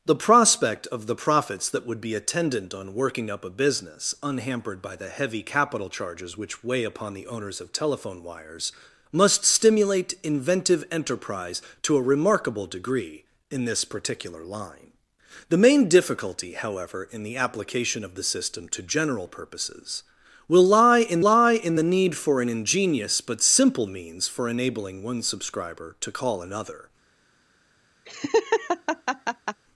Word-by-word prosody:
The 155 - +5
prospect 235 +5 +5
of 120 -4 -9
the 120 +1 -3
profits 145 -11 0
that - - -5
would 115 -2 -8
be 110 -1 -6
attendant 130 - -3
on 95 0 -13
working 125 -3 -3
up 100 - -9
a 95 - -11
business 135 +6 -2
unhampered 125 -8 -6
by 100 -1 -12
the - - -12
heavy 115 -7 -5
capital 140 -9 -2
charges 85 0 -10
which 105 +1 -11
weigh 125 +1 -2
upon 105 -2 -8
the 95 - -15
owners 100 -6 -10
of - - -17
telephone 125 - -4
wires 85 -2 -8 0.4
must 205 +4 +5
stimulate 205 -4 +4
inventive 170 +3 +1
enterprise 115 - -6 0.2
to 150 - +3
a - - 0
remarkable 140 - +1
degree 95 -4 -7 0.3
in 130 -4 -4
this 115 - 0
particular 80 -2 -8
line. 100 -1 -13 0.6
The 165 - +3
main 255 +5 +7
difficulty, 135 - +2
however, 95 -3 -8
in 110 - -12
the 110 +4 -9
application 120 -1 -3
of 95 -2 -14
the 95 - -10
system - - -3
to - - -4
general 125 - -2
purposes - - -9 0.5
will 180 +3 +8
lie 230 +5 +8
in 175 -7 +1
lie 230 +5 +6
in 170 -7 0
the 160 - +2
need 180 -1 +2
for 145 -5 0
an 120 - -1
ingenious 140 - +1
but - - -7
simple 260 - +6
means 90 -1 -5
for 120 -2 -5
enabling 110 -6 -5
one 120 +1 -6
subscriber - - -6
to - - -7
call - - -4
another. 460 0 -11
125 Hz, 145 wpm, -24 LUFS, 100-170 Hz, 0.6 s, will